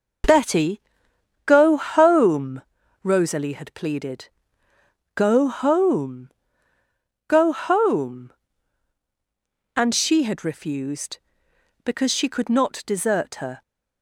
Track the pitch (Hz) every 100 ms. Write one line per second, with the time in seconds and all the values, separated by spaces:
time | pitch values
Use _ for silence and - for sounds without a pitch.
0 | _ _ - 302 240 180 156 202 _ _
1 | _ _ _ _ - 285 320 294 - -
2 | 320 339 214 151 135 131 _ _ _ _
3 | 190 190 170 156 143 143 160 - 165 143
4 | 135 131 - _ _ _ _ _ _ _
5 | _ - 208 240 277 - 269 330 381 208
6 | 135 127 131 _ _ _ _ _ _ _
7 | _ _ _ 311 330 285 - 381 440 196
8 | 131 123 123 _ _ _ _ _ _ _
9 | _ _ _ _ _ _ _ - 240 226
10 | - 320 233 - 165 - 156 139 135 147
11 | - - _ _ _ _ _ _ - -
12 | 262 - 277 - 233 233 262 - - 196
13 | 226 196 - - 131 131 _ _ _ _